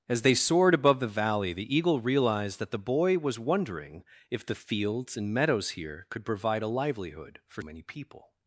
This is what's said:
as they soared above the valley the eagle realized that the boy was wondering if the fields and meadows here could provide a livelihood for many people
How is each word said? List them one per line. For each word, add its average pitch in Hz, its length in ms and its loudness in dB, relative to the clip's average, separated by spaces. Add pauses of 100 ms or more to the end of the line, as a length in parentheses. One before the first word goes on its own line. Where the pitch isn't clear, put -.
as 117 140 0
they 131 100 8
soared 175 400 6
above 139 260 4
the 127 80 -2
valley 104 460 0
the 98 200 -4
eagle 165 260 2
realized 110 600 0
that 104 120 -6
the 117 60 -4
boy 147 400 0
was 139 220 -4
wondering 101 640 -4 (260)
if 120 160 -6
the 110 100 -4
fields 107 600 -4
and 104 180 -4
meadows 127 380 2
here 78 380 -10
could - 160 -10
provide 110 380 -2
a 107 40 -2
livelihood 107 800 -6
for - 160 -12
many 78 200 -14
people - 500 -16 (160)